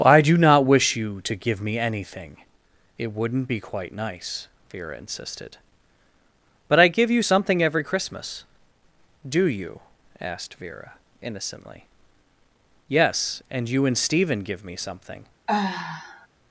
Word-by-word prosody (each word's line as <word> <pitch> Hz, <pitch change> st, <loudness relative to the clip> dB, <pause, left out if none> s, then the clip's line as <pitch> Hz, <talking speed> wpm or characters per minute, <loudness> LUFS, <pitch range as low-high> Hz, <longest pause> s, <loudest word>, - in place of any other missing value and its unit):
'I 155 Hz, -, +10 dB
do 160 Hz, +3 st, +4 dB
not 145 Hz, -4 st, +7 dB
wish 135 Hz, 0 st, +5 dB
you 105 Hz, -4 st, -6 dB
to 115 Hz, -, -3 dB
give 105 Hz, +1 st, -4 dB
me 105 Hz, +2 st, -4 dB
anything. 110 Hz, -5 st, -6 dB, 0.6 s
It 115 Hz, -2 st, -7 dB
wouldn't 120 Hz, +4 st, -3 dB
be 120 Hz, -4 st, -3 dB
quite 95 Hz, -3 st, -10 dB
nice,' 105 Hz, -4 st, -8 dB, 0.2 s
Vera -, -, -11 dB
insisted. -, -, -11 dB, 1.1 s
'But 150 Hz, -, +5 dB
I 175 Hz, -, +11 dB
give 230 Hz, +7 st, +2 dB
you 235 Hz, -1 st, +3 dB
something 190 Hz, -4 st, +2 dB
every 160 Hz, -1 st, +1 dB
Christmas.' 185 Hz, -, -6 dB, 0.8 s
'Do 170 Hz, +8 st, +1 dB
you?' 100 Hz, -, -4 dB, 0.4 s
asked -, -, -9 dB
Vera, -, -, -15 dB, 0.3 s
innocently. -, -, -10 dB, 1.0 s
'Yes, -, -, +2 dB
and 125 Hz, -3 st, -5 dB
you 135 Hz, +2 st, +1 dB
and 125 Hz, -3 st, 0 dB
Stephen 155 Hz, -, +1 dB
give 100 Hz, +1 st, -9 dB
me 90 Hz, -1 st, -14 dB
something.' -, -, -11 dB
130 Hz, 130 wpm, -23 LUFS, 105-160 Hz, 1.1 s, I